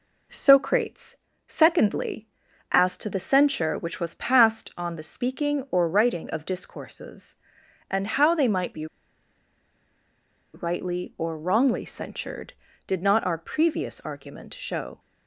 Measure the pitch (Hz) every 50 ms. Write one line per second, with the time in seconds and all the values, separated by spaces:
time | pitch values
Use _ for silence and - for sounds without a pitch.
0 | _ _ _ _ _ _ - - - - 277 277 277 - 202 156 - - _ -
1 | - - - _ _ _ _ _ _ _ - - 311 339 349 359 226 202 - 143
2 | - - - 220 _ _ _ _ _ _ _ _ _ _ - - 185 185 - -
3 | - 208 180 190 - - - 277 294 285 - - 165 156 156 147 - 170 - -
4 | 175 165 - _ - - 254 254 233 220 220 - - - - - 175 170 170 160
5 | 156 - - - 247 254 262 - 294 294 294 294 - _ - 180 175 165 165 202
6 | 226 247 214 165 160 - - 151 147 - 185 180 - - - 160 131 - - -
7 | - - - - - - - _ _ _ _ _ _ _ _ _ _ _ - 196
8 | 196 214 - 277 285 320 339 330 277 226 202 185 180 - - 160 156 156 _ _
9 | _ _ _ _ _ _ _ _ _ _ _ _ _ _ _ _ _ _ _ _
10 | _ _ _ _ _ _ _ _ _ _ - - - 170 180 - - 180 175 180
11 | 180 - _ - 165 165 165 156 156 180 185 233 269 269 196 - - - - -
12 | - - - - - - - - - - - _ _ _ _ _ _ - 190 170
13 | 175 196 202 226 - 190 170 160 _ - - - 320 339 330 - 135 117 - -
14 | - 160 143 143 - 143 143 - - - - - - - 190 156 - 62 147 _
15 | _ _ _ _ _